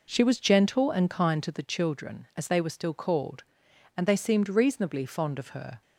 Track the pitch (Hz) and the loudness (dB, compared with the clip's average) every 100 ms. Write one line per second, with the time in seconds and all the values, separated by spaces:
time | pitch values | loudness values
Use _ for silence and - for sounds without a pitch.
0 | - - 240 247 - 196 196 - 277 - | -4 2 4 2 4 6 6 2 0 2
1 | 180 - 170 156 160 151 147 - 170 139 | 0 2 0 0 -4 -8 -8 -2 -2 -2
2 | 123 107 - - - 175 160 - 170 151 | -10 -14 -14 -12 0 0 0 -4 -8 -4
3 | - 160 131 - _ _ _ _ _ - | -2 -2 -2 -12 _ _ _ _ _ -2
4 | 180 202 - 214 202 196 262 - 185 139 | 0 2 2 2 2 2 2 0 -4 -4
5 | 135 - 156 135 131 135 131 123 _ | -6 -4 -4 -4 -10 -12 -12 -16 _